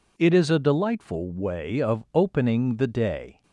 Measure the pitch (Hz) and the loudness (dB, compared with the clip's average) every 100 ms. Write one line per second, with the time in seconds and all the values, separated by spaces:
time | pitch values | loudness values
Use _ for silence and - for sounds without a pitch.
0 | _ _ 165 180 151 160 139 147 214 233 | _ _ 4 4 4 2 2 0 0 -4
1 | - 82 90 87 98 87 76 123 113 113 | -6 -6 -6 -4 -4 -4 -6 -2 0 -2
2 | - 156 190 - 120 113 127 113 131 117 | -2 0 0 0 0 0 0 -2 -2 0
3 | 107 73 64 _ _ | -2 -2 -10 _ _